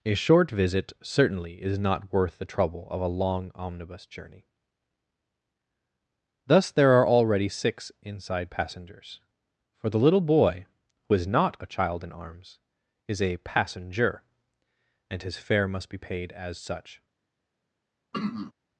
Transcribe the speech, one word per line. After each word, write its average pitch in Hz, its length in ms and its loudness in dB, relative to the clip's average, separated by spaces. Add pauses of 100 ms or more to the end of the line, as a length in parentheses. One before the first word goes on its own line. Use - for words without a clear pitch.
A 104 120 0
short 165 340 4
visit 95 440 0 (100)
certainly 92 580 0
is 98 160 -2
not 98 340 -2
worth 92 280 0
the 92 80 -8
trouble 85 440 -2
of 90 120 -4
a 92 60 0
long 92 460 -2
omnibus 90 520 -12
journey. 87 400 -18 (2000)
Thus 175 240 4
there 139 220 6
are 123 140 8
already 110 420 4
six - 420 -4 (100)
inside 92 520 -8
passengers, - 680 -8 (540)
for - 140 -4
the 110 100 0
little 165 220 6
boy, 147 460 2 (420)
who 107 60 6
is 92 160 2
not 151 320 0
a - 60 -10
child 87 360 -2
in 85 80 -12
arms, 87 480 -18 (480)
is 104 160 -4
a 90 160 0
"passenger," 98 840 -2 (840)
and 95 120 -8
his 95 160 -10
fare 104 300 0
must 95 220 -8
be 95 80 -12
paid 90 340 -8
as 90 260 -12
such. - 420 -12 (1800)